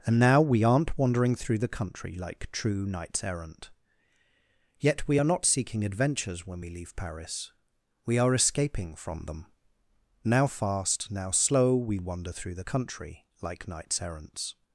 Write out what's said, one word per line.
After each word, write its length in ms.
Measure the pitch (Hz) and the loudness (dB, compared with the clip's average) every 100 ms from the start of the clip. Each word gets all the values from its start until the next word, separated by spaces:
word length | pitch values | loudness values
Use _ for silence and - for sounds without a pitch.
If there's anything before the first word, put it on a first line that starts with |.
And 120 | - 117 | 4 6
now 240 | 123 139 | 8 8
we 220 | 156 117 | 6 6
aren't 340 | 113 127 165 - | 6 6 4 2
wandering 380 | 131 120 123 | 2 4 2
through 240 | 120 - 110 | 0 0 0
the 80 | 117 | 0
country 480 | - 95 - - | -2 -6 -6 -10
like 360 | 90 87 - - | -8 -8 -10 -10
true 340 | - 110 101 | -4 -2 -2
knights 380 | 98 90 82 - | -2 -4 -4 -4
errant; 460 | 98 87 80 78 - - _ _ _ _ _ _ _ _ _ _ | -4 -6 -10 -14 -20 -20 _ _ _ _ _ _ _ _ _ _
yet 280 | 143 147 - | 0 0 0
we 120 | 143 | 2
are 60 | 147 | 4
not 180 | 175 | 2
seeking 400 | - - 120 110 | 2 0 -2 -2
adventures 640 | 104 98 143 139 104 85 92 | -2 0 0 0 -6 -8 -10
when 140 | 90 | -12
we 100 | 85 | -10
leave 240 | 87 85 - | -12 -10 -8
Paris; 560 | 87 80 80 - - _ _ _ _ _ - | -8 -10 -10 -10 -12 _ _ _ _ _ -2
we 120 | 120 | 2
are 160 | 127 | 4
escaping 600 | 127 - - 147 - 85 | 4 2 2 -2 -2 -6
from 280 | 80 - 82 | -10 -10 -8
them; 300 | 78 80 82 _ _ _ _ _ _ _ | -8 -10 -12 _ _ _ _ _ _ _
now 220 | 110 123 139 | 2 4 2
fast 640 | - 101 98 95 - - | 0 -2 -2 -2 -4 -4
now 220 | 98 95 | -6 -2
slow, 420 | - - 135 127 127 | 0 4 4 6 4
we 220 | 117 101 | 2 -2
wander 340 | 90 90 87 | -2 -6 -8
through 220 | - - | -8 -8
the 100 | 90 | -8
country 640 | 90 135 120 - 78 - _ _ | -4 -4 -4 -8 -14 -14 _ _
like 260 | 85 90 - | -10 -8 -10
knights 340 | 80 - - | -10 -6 -6
errants. 540 | 90 80 76 - - - _ | -4 -8 -12 -10 -10 -12 _